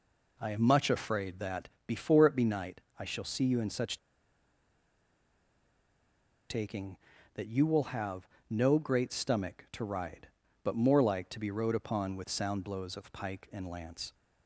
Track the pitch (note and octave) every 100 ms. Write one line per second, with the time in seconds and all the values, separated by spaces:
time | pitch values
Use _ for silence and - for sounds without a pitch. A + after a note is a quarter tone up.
0 | _ _ _ _ G#2+ G#2 A#2 C#3 - A#2
1 | - G#2+ F#2+ F#2 G2 F#2 - _ - A2+
2 | - D#3 D3+ C3+ A#2 G2+ F2+ - _ -
3 | G#2 - G2+ - B2+ B2 G#2+ - A#2+ -
4 | _ _ _ _ _ _ _ _ _ _
5 | _ _ _ _ _ _ _ _ _ _
6 | _ _ _ _ _ A#2+ G#2 G#2 G2 F#2
7 | _ - _ - G#2 A#2 D#3 D#3 - B2
8 | G#2 F#2 - _ _ A2 B2+ D#3 D3+ B2+
9 | B2 - - A2+ F2+ - - - G#2+ G2
10 | E2+ - - _ _ _ - A2+ B2 C#3+
11 | A#2 F#2+ F2+ - G#2+ G2+ A2+ A2+ - G#2+
12 | F#2+ F#2+ F#2 - G2+ G2+ F#2 F#2+ F#2 F#2
13 | - - G2 F#2+ - G2+ F#2 F2 E2 E2+
14 | - _ _ _